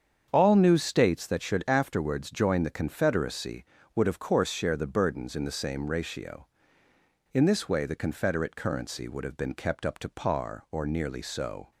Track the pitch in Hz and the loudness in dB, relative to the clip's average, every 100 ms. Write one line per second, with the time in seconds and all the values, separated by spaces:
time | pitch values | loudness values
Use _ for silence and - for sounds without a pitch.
0 | _ _ _ 143 196 208 180 170 - - | _ _ _ 4 8 8 8 6 4 4
1 | 107 82 - 87 - 95 107 135 135 92 | 4 4 -2 -4 0 -2 2 0 0 -2
2 | 76 71 - - 101 92 78 - 78 - | -2 -4 -6 0 2 2 0 -2 -6 0
3 | 156 104 64 - 65 60 _ _ _ - | 2 2 -2 -6 -10 -10 _ _ _ 0
4 | 98 90 - 151 92 - 90 78 73 104 | 0 0 0 2 2 -2 -2 -2 -2 0
5 | 92 64 62 76 71 - 71 69 73 82 | 0 -2 -8 -6 -6 -4 -6 -6 -4 -4
6 | 82 - 50 50 - _ _ _ _ _ | -4 -10 -12 -16 -20 _ _ _ _ _
7 | _ _ _ 131 160 208 - 82 71 80 | _ _ _ 2 4 2 0 -2 -2 -2
8 | 80 - 98 82 80 - - 65 60 - | -4 -2 -2 0 -4 -4 -4 -4 -6 -10
9 | 60 67 67 69 67 - 85 80 - - | -8 -8 -8 -6 -6 -4 -6 -4 -6 -6
10 | - - - 73 58 53 _ 80 76 80 | -12 -6 -2 -2 -4 -12 _ -6 -2 -2
11 | 73 64 - - 62 50 50 _ | -4 -6 -10 -8 -8 -8 -16 _